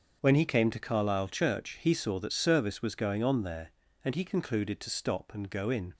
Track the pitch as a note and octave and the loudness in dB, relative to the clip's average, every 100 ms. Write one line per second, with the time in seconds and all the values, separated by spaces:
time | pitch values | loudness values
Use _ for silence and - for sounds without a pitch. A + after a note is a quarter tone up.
0 | _ _ C#3 C#3+ D#3+ A#2+ A2+ A2 - A2+ | _ _ 4 6 4 4 4 0 -2 0
1 | G#2 G2 G2 - D3 G2 - - D#3+ E3 | 2 0 -2 0 0 0 -6 -2 0 0
2 | A2+ F#2+ G#2+ - E3+ D#3+ G#2 - A2+ - | 0 -2 -4 -2 2 4 2 -2 -6 -2
3 | G#2 G#2 B2 C3 F#2 E2 D#2+ _ _ _ | -2 0 2 0 -2 -6 -10 _ _ _
4 | C3 C3+ F#3 F#3 - A2 G#2 G#2 - - | -4 -4 -2 -4 -2 -2 -2 -6 -8 -6
5 | - F#2+ - G#2+ G2 G2+ G#2 B2 F2+ | -4 -4 -6 -10 -6 -4 -2 -2 -4